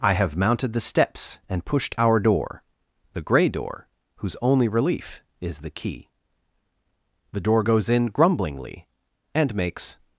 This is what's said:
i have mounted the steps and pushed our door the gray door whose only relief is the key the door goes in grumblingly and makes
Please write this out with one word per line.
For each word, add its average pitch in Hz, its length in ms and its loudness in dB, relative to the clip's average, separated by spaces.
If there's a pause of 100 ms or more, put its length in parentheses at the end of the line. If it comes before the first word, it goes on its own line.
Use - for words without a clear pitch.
i 101 100 4
have 87 220 0
mounted 110 380 0
the 117 80 0
steps - 560 -2 (100)
and 90 160 -4
pushed - 340 -2
our 113 240 4
door 98 420 0 (480)
the 87 100 -6
gray 143 280 2
door 50 400 -8 (260)
whose 98 260 -6
only 127 260 4
relief 123 540 -2 (180)
is 82 200 -6
the 78 100 -10
key - 400 -10 (1200)
the 98 80 -4
door 110 220 2
goes 107 260 2
in 120 200 2
grumblingly 85 800 0 (440)
and 139 220 0
makes 90 400 -4 (240)